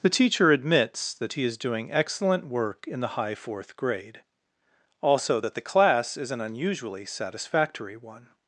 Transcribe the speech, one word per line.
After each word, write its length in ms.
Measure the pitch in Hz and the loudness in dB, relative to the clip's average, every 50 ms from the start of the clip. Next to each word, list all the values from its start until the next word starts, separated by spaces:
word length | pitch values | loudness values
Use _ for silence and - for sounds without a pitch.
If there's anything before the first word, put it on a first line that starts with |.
The 80 | - 185 | 4 2
teacher 420 | - - 254 233 - - 190 160 | 4 4 4 4 4 4 6 6
admits 600 | 151 131 123 156 165 143 113 - - - - - - | 6 6 4 4 4 4 4 2 -2 -8 -8 -8 -6
that 200 | _ 120 107 - | _ -6 -6 -4
he 100 | 147 131 | -2 -2
is 160 | 120 113 - | -2 -4 -4
doing 320 | - 127 117 110 113 - | -4 -4 -4 -4 -6 -2
excellent 560 | - 156 151 - - - 202 190 185 185 - | 0 -2 0 0 -4 -2 0 0 0 0 -2
work 380 | 147 123 120 113 107 98 _ - | -6 -4 -2 -2 -2 -4 _ -12
in 140 | 320 160 127 | -10 -6 -6
the 120 | 123 113 - | -6 -4 -4
high 220 | 131 110 107 107 | -6 -6 -6 -6
fourth 420 | - - 120 107 98 98 - - | -8 -10 -10 -10 -10 -10 -14 -10
grade, 440 | - 135 127 113 95 98 110 113 - _ _ _ _ _ _ _ _ _ _ _ _ _ _ _ _ | -6 -4 -4 -4 -4 -8 -14 -20 -20 _ _ _ _ _ _ _ _ _ _ _ _ _ _ _ _
also 400 | - 143 139 131 - - 135 113 | 4 4 4 4 4 0 0 0
that 160 | 104 110 _ | 0 -4 _
the 60 | 120 | -6
class 560 | - - - 190 196 185 135 120 120 - - | -10 2 4 6 6 6 6 2 0 -4 -8
is 140 | 139 139 123 | -10 -8 -8
an 80 | 139 117 | -6 -6
unusually 680 | 110 110 110 120 156 196 196 - 127 107 95 95 101 | -6 -8 -6 -6 -4 -4 -4 -6 -8 -10 -10 -10 -12
satisfactory 920 | - - - 110 95 95 107 - - - 160 156 151 - - 113 98 104 | -12 -8 -8 -8 -8 -8 -10 -8 0 0 0 0 0 -2 -12 -12 -12 -12
one. 320 | 117 120 113 110 117 120 _ _ _ _ | -16 -18 -20 -20 -20 -20 _ _ _ _